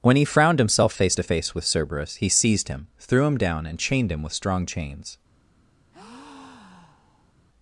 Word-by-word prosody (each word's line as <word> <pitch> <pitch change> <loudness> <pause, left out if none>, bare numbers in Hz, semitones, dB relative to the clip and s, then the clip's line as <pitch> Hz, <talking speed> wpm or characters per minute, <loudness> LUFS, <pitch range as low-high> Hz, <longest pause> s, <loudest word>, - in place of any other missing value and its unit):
When 125 +1 +6
he 145 +1 +4
frowned 155 +3 +4
himself 110 -2 +3
face 95 -2 +1
to 90 - -3
face 85 -2 -4
with - - -7
Cerberus 70 +1 -2
he 100 - -2
seized 105 +2 +3
him, 70 +2 -11
threw 130 +4 +1
him 145 -2 0
down 85 -8 -3
and 80 +1 -12
chained 125 -2 -1
him 75 -2 -7
with 75 +1 -11
strong 95 -1 -3
chains. 75 -5 -10
95 Hz, 165 wpm, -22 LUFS, 80-125 Hz, -, When